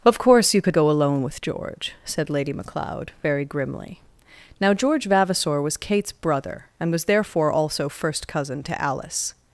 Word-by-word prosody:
"Of 235 Hz, -1 st, +7 dB
course 245 Hz, -3 st, +7 dB
you 200 Hz, -, +5 dB
could 185 Hz, -2 st, 0 dB
go 160 Hz, -3 st, +4 dB
alone 145 Hz, -2 st, +2 dB
with 125 Hz, -, -6 dB
George," -, -, -6 dB
said 155 Hz, -, -3 dB
Lady 140 Hz, -1 st, -2 dB
Macleod, -, -, -8 dB
very 140 Hz, -2 st, 0 dB
grimly. 140 Hz, -1 st, -7 dB, 0.6 s
Now 195 Hz, +1 st, +5 dB
George 265 Hz, +5 st, +1 dB
Vavasor 190 Hz, -6 st, +3 dB
was 150 Hz, +1 st, -1 dB
Kate's 205 Hz, -1 st, -1 dB
brother, 150 Hz, -5 st, -4 dB
and 165 Hz, -1 st, -1 dB
was 165 Hz, -1 st, -1 dB
therefore 195 Hz, -7 st, +2 dB
also 155 Hz, -2 st, 0 dB
first 155 Hz, +2 st, -4 dB
cousin 140 Hz, -2 st, -5 dB
to 165 Hz, +1 st, -6 dB
Alice. -, -, -3 dB
160 Hz, 170 wpm, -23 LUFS, 145-195 Hz, 0.6 s, Of